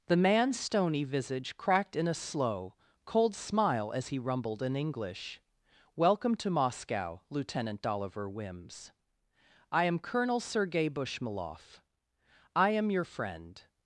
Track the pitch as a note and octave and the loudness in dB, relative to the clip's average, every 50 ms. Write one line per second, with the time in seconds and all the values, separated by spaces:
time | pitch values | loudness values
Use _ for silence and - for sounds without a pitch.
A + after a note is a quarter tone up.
0 | _ - F3 F3 F#3 F#3+ G#3 A3+ A#3+ C4+ B3+ - - - - G#3 F#3 E3 D#3 C#3+ | _ 4 4 6 6 6 6 6 4 2 0 -2 -2 0 2 2 2 2 2 0
1 | D3 C3 C#3 C#3 B2+ - C3 C3 C3 - - - - G3+ F#3 F#3+ G3+ - - D#3 | 0 0 0 -2 -2 -2 -4 -4 -4 -8 -10 -4 2 4 4 4 4 0 -2 0
2 | E3 E3+ D#3+ - - - - D3+ C3 A#2 G#2 F#2 F#2 F#2 _ _ _ _ _ _ | 0 0 0 -2 -6 -6 -2 0 0 0 0 -2 -6 -10 _ _ _ _ _ _
3 | _ - - A3+ A3+ A#3 G3 - - - G3+ G#3+ G#3+ F3 C3 A2+ G#2 G#2+ G#2+ C3 | _ 0 2 4 4 4 0 -4 -6 -2 0 2 4 4 2 2 0 -2 -4 -4
4 | B2+ - C#3 C3 A#2 B2+ B2+ B2+ A2+ A2+ A2 G#2 C3 B2+ C3+ C#3 D3 D#3 C#3 A#2+ | -4 -2 -4 -4 -2 -2 -2 0 -2 -2 -4 -2 -2 -2 -2 -2 -2 -2 -2 -4
5 | G#2+ F2+ F2 - - - - - _ _ _ _ _ _ _ _ _ _ _ - | -6 -6 -6 -10 -12 -14 -14 -16 _ _ _ _ _ _ _ _ _ _ _ 2
6 | E3 F3 G#3 G#3 - A#3+ A#3 - - G3+ F3 D3+ C3 B2+ - - - - A#2+ G2+ | 4 4 4 4 2 0 0 2 0 0 2 4 2 2 0 -4 -4 -2 -2 -2
7 | F#2 E2+ E2+ E2+ _ _ C#3 D3 C3+ - - C#3 A#2 A2 G#2 G2+ - A#2 G#2 G2+ | -2 -4 -6 -10 _ _ -4 -4 -4 -2 -2 -2 -2 -2 -4 -4 -2 -2 -2 -2
8 | G2+ F#2+ - G#2+ G2+ G2 G2 A2 G#2+ F#2+ F2+ F2 F2 - - - - - _ _ | -4 -6 -6 -6 -8 -6 -6 -8 -8 -8 -10 -12 -14 -16 -18 -18 -20 -20 _ _
9 | _ _ _ _ _ _ _ _ _ _ _ _ _ _ - E3 F3 F3 E3+ E3+ | _ _ _ _ _ _ _ _ _ _ _ _ _ _ 0 2 2 2 0 0
10 | - - - B3 B3 B3 A#3+ A#3+ - - - A3+ G3+ F3+ D#3+ E3 D#3+ D#3 C#3 D3 | -4 -2 -2 0 2 2 0 -2 -2 -2 0 0 0 2 2 0 0 0 0 -2
11 | C3+ B2 - - B2+ A2+ G#2 G2 F2 D#2+ D2+ - - - - - _ _ _ _ | -4 -4 -4 -6 -6 -4 -4 -4 -4 -6 -8 -12 -16 -20 -20 -20 _ _ _ _
12 | _ _ _ _ _ _ _ - _ _ _ E3+ F#3 G#3 G#3+ G#3+ G#3+ G#3 G3 F#3 | _ _ _ _ _ _ _ -20 _ _ _ 4 4 4 4 2 2 2 2 0
13 | E3 - - - A#2 G2 F2 E2 E2 E2+ F#2 - - _ _ _ _ | 0 -2 -4 -4 -4 -4 -4 -10 -14 -16 -18 -20 -20 _ _ _ _